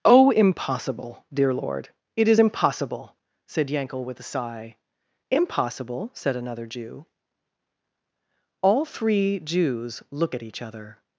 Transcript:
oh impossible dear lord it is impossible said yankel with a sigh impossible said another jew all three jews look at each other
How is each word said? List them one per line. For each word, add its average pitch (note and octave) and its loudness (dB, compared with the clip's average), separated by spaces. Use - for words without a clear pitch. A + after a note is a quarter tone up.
oh C4 8
impossible C3+ 0
dear C#3 2
lord C#2+ -4
it A3 4
is A3 6
impossible C3 0
said C#3+ -2
yankel C3+ -6
with B2 -10
a B2+ -18
sigh A#2 -8
impossible C3 -2
said C3 -2
another A#2+ -8
jew B2 -12
all A3+ 2
three G3+ 0
jews C#3+ -4
look D3 -2
at A#2 -8
each A2 -12
other A2 -14